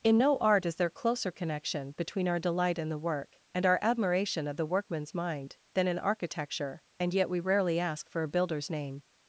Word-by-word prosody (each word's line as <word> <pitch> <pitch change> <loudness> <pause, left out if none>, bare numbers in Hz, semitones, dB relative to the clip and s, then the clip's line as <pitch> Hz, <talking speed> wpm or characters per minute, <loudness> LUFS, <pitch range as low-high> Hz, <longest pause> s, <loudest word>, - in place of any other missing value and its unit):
In 225 0 +7
no 275 +4 +6
art 210 -3 +5
is 170 -1 -2
there 175 -2 +2
closer 230 - -1
connection 150 -5 -4
between 175 +4 -2
our 175 -1 +1
delight 175 0 +1
in 160 -1 -2
the 155 -1 -3
work, 150 -3 -4 0.2
and 180 +1 +2
our 180 0 +6
admiration 190 -8 +2
of 145 - -5
the 165 - 0
workman's 165 -3 -2
mind, 165 -6 -4 0.2
than 185 -1 +3
in 175 -1 +1
architecture, 155 -8 -3
and 180 0 0
yet 190 -1 +3
we 180 0 -1
rarely 185 -1 +2
ask 170 -3 -2
for 165 - -3
a 160 - -2
builder's 160 -3 0
name. 145 -3 -5
175 Hz, 205 wpm, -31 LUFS, 155-185 Hz, 0.2 s, In